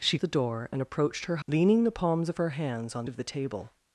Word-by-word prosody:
She 165 - +5
the 185 -3 -2
door 120 -4 0
and 135 - -3
approached 145 +3 -1
her 170 -4 -3
leaning 185 +10 +6
the 230 - +5
palms 165 -4 0
of 170 - -5
her 170 -1 +1
hands 125 -7 -4
on 120 +1 -6
of 130 - -8
the 125 - -6
table. 135 -1 -6
150 Hz, 245 wpm, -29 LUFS, 125-170 Hz, -, leaning